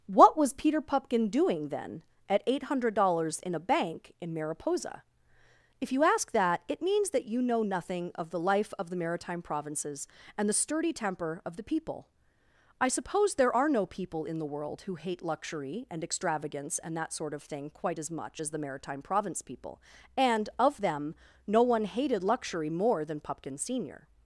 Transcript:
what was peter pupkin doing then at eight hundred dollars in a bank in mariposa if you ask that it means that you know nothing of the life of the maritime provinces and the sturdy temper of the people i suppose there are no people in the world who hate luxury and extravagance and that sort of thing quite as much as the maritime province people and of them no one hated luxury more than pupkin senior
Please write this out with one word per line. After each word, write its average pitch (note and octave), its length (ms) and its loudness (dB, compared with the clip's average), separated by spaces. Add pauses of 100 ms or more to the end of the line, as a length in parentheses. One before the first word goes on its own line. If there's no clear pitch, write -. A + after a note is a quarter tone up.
what E4 280 10
was D4 180 4
peter D4+ 280 2
pupkin A#3 480 0
doing F#3+ 400 2
then B2+ 320 -6 (260)
at G3 200 4
eight C4+ 160 0
hundred B3 300 0
dollars E3+ 460 2
in F3+ 140 -4
a D#3+ 60 -2
bank F#3+ 600 -2
in E3+ 140 -6
mariposa E3 720 -4 (760)
if - 120 -4
you C4 120 2
ask G#4 280 4
that F3+ 360 4
it D4 140 -4
means G4 300 2
that C4 140 0
you A#3 160 -2
know A#3 220 2
nothing F3+ 520 -2
of E3 160 -6
the F3+ 80 -2
life G3 400 2
of F3+ 100 -6
the F3+ 60 -6
maritime F3 460 -4
provinces D3+ 680 -6 (300)
and G#3 120 2
the G#3+ 40 2
sturdy D#4+ 380 0
temper F3+ 540 -4
of E3+ 100 -6
the G#3+ 80 -12
people - 460 -4 (680)
i B3+ 80 4
suppose F#4 480 2
there B3 180 4
are C4 160 4
no A3+ 180 2
people E3 380 -6
in D#3+ 160 -4
the D3+ 100 -4
world D3 320 -6
who F#3+ 140 -6
hate F3 260 -6
luxury D#3 720 -6
and E3 100 -6
extravagance D3+ 800 -4
and E3 160 -8
that D#3+ 160 -4
sort D3+ 220 -6
of D3 100 -10
thing D3 260 -10
quite E3+ 300 -4
as D3+ 120 -8
much C#3+ 300 -8
as D#3 120 -6
the D#3 80 -6
maritime C#3 420 -8
province F#3+ 400 -2
people - 400 -14 (340)
and A3+ 340 2 (100)
of C4 240 4
them D#3 320 -2 (320)
no A3 160 6
one A3+ 220 4
hated A3 380 0
luxury F#3 460 0
more F3 360 2
than D3+ 140 -6
pupkin C#3+ 380 -8
senior A3+ 520 -6 (160)